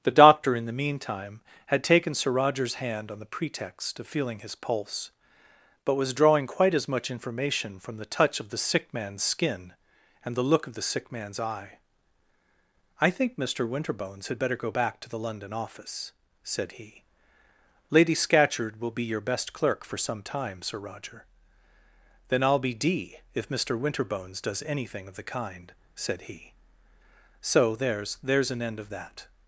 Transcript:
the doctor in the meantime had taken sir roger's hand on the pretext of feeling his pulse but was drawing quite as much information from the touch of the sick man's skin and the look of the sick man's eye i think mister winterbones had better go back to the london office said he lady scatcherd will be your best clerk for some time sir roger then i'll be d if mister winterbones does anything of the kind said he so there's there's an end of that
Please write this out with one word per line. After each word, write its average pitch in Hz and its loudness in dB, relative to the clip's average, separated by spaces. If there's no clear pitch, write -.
the - 4
doctor 147 10
in 117 -2
the 117 -6
meantime 117 -6
had 139 2
taken 170 4
sir - 0
roger's 131 0
hand 107 -6
on 104 -10
the 107 -12
pretext - -8
of 120 -10
feeling 123 -4
his 104 -12
pulse - -4
but 139 2
was 135 -2
drawing 147 6
quite 185 2
as 143 0
much 131 -2
information 120 -6
from 110 -12
the 107 -10
touch - 2
of 107 -10
the 113 -6
sick - 0
man's 101 -6
skin 92 -2
and 123 -4
the 123 0
look 151 4
of 127 -14
the 110 -8
sick - -2
man's 104 -8
eye 107 -6
i 170 4
think 247 -2
mister 127 -2
winterbones 104 -6
had 117 -6
better 127 0
go 117 -6
back 113 -2
to - -14
the 113 -8
london 107 -8
office - -8
said - -4
he - -18
lady 160 6
scatcherd 117 4
will 117 -4
be 117 -6
your 110 -4
best 123 -4
clerk - 0
for - -8
some 107 -4
time 101 -8
sir - -8
roger 101 -14
then 127 2
i'll 139 4
be 127 -2
d 120 -2
if - -4
mister 127 -2
winterbones 104 -4
does 104 -4
anything 113 -6
of 92 -16
the 104 -12
kind 92 -10
said - -6
he - -16
so 117 4
there's 110 -2
there's 135 2
an 123 -4
end 113 -6
of 104 -12
that 92 -12